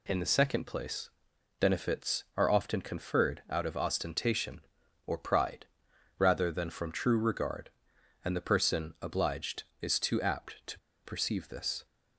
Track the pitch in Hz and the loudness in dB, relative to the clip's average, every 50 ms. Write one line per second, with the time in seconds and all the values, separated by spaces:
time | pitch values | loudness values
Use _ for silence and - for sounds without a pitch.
0 | _ - 92 92 87 - - - 139 139 - 73 76 - - - 62 - - - | _ -2 -2 -2 0 2 4 4 4 4 2 -2 -2 -4 -6 -6 -6 -4 -8 -8
1 | - - _ _ _ _ _ _ _ _ _ _ - 95 95 87 - - 82 - | -10 -12 _ _ _ _ _ _ _ _ _ _ 4 4 4 2 2 -2 -2 -2
2 | - - - - - _ _ - 98 - 101 101 - - - 101 - - 98 82 | -2 -4 -4 -4 -6 _ _ 2 4 4 4 2 2 0 -4 -4 -2 -4 -8 -8
3 | - - - 135 92 78 71 - - - - 87 85 82 76 76 85 85 - - | -6 -2 2 2 2 2 0 -6 -8 -4 -4 -2 -2 -2 -2 0 -2 0 -2 -4
4 | - 85 85 - - 117 110 - - - 71 76 _ _ _ _ _ _ _ _ | -6 -6 -6 -2 -2 0 0 0 -4 -6 -8 -12 _ _ _ _ _ _ _ _
5 | _ - 85 - - - - 80 65 - - - - _ _ _ _ _ _ _ | _ -4 -4 -4 0 2 4 4 4 2 -4 -12 -20 _ _ _ _ _ _ _
6 | _ _ _ _ 95 92 90 76 90 87 78 90 85 85 - - 85 85 - - | _ _ _ _ 4 4 6 4 2 0 0 -2 -4 -4 -4 -6 -6 -6 -4 0
7 | - 127 120 113 110 113 - - 82 71 - - - - _ _ _ _ _ _ | 2 4 4 4 4 0 0 0 -2 -2 -2 -6 -8 -14 _ _ _ _ _ _
8 | _ _ _ _ - 90 92 87 - - 107 95 - - - 82 80 76 - _ | _ _ _ _ -4 -2 -2 -2 2 2 2 4 4 2 0 0 -2 -6 -8 _
9 | - 80 82 92 90 76 71 71 - - - - - _ _ _ - 82 - - | -8 -4 0 2 2 2 0 -2 -6 -8 -8 -10 -14 _ _ _ -4 -2 -2 -2
10 | - - 123 - - 98 76 - - - - - _ - - - _ _ _ _ | 0 0 0 0 2 0 -2 -2 -6 -14 -16 -14 _ -14 -14 -14 _ _ _ _
11 | _ - - - - - 110 95 - - - - - - - - - _ _ _ | _ -10 -6 -4 -2 -2 -2 -2 -4 -6 -10 -6 -6 -6 -6 -6 -10 _ _ _
12 | _ _ _ | _ _ _